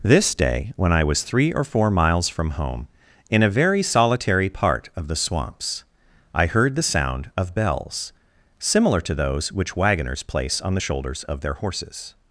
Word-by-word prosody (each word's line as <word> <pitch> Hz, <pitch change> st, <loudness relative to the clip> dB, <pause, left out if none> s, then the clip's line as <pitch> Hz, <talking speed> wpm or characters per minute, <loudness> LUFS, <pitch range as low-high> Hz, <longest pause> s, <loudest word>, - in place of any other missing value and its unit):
This -, -, +6 dB
day, 65 Hz, -, -1 dB
when 90 Hz, -3 st, +1 dB
I 80 Hz, -1 st, +4 dB
was 75 Hz, -1 st, +2 dB
three 135 Hz, -, +1 dB
or -, -, 0 dB
four 110 Hz, -6 st, +1 dB
miles 85 Hz, -1 st, +3 dB
from 80 Hz, -2 st, -4 dB
home, 60 Hz, -5 st, -6 dB, 0.4 s
in 110 Hz, 0 st, +5 dB
a 110 Hz, -, +6 dB
very 185 Hz, -, +3 dB
solitary 115 Hz, -, +3 dB
part -, -, -1 dB
of 85 Hz, -5 st, -7 dB
the 80 Hz, -, -4 dB
swamps, -, -, -3 dB, 0.5 s
I 85 Hz, +1 st, +3 dB
heard 120 Hz, +9 st, +2 dB
the 165 Hz, -, 0 dB
sound 70 Hz, -, 0 dB
of 90 Hz, -1 st, -3 dB
bells, 110 Hz, +2 st, -3 dB, 0.5 s
similar -, -, +4 dB
to -, -, -4 dB
those 70 Hz, +1 st, -2 dB
which 95 Hz, -2 st, -4 dB
wagoners 90 Hz, -9 st, 0 dB
place 65 Hz, -, -2 dB
on 95 Hz, 0 st, -3 dB
the 95 Hz, -, -1 dB
shoulders 65 Hz, -7 st, -4 dB
of 70 Hz, -2 st, -8 dB
their -, -, -4 dB
horses. -, -, -8 dB
90 Hz, 180 wpm, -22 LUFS, 75-110 Hz, 0.5 s, This